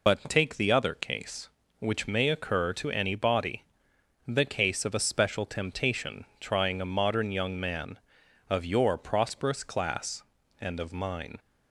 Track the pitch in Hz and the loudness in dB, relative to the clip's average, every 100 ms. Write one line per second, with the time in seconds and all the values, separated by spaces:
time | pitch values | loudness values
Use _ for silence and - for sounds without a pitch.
0 | 107 98 - 156 156 - 104 127 90 - | 6 4 4 4 4 2 4 4 2 -4
1 | - 58 - - - _ _ _ 110 107 | -6 -6 -6 -12 -14 _ _ _ -2 -2
2 | - 107 135 151 - 95 87 92 147 104 | 0 0 2 0 0 0 0 -2 -4 -2
3 | 98 104 117 117 95 - _ _ _ _ | -2 0 2 2 0 -8 _ _ _ _
4 | _ _ - 120 143 - 98 - 107 104 | _ _ -2 0 0 2 0 2 -2 0
5 | - - 104 - 104 - 95 - 131 120 | 0 2 2 2 -4 -4 -6 -2 -2 -2
6 | - 98 - _ - 101 95 92 92 95 | -6 -10 -16 _ 0 2 2 0 -2 2
7 | 101 113 107 95 92 92 92 85 - - | 2 2 0 -2 -2 -2 -2 -4 -6 -12
8 | _ _ _ _ _ 95 85 110 120 85 | _ _ _ _ _ -2 2 4 4 2
9 | - 104 113 - 135 135 - - 85 - | 0 2 2 0 -2 -2 -4 -2 -2 -2
10 | - - _ _ _ _ 95 85 82 90 | -6 -10 _ _ _ _ -6 -4 -6 -4
11 | 95 87 78 - _ _ _ | -4 -6 -8 -14 _ _ _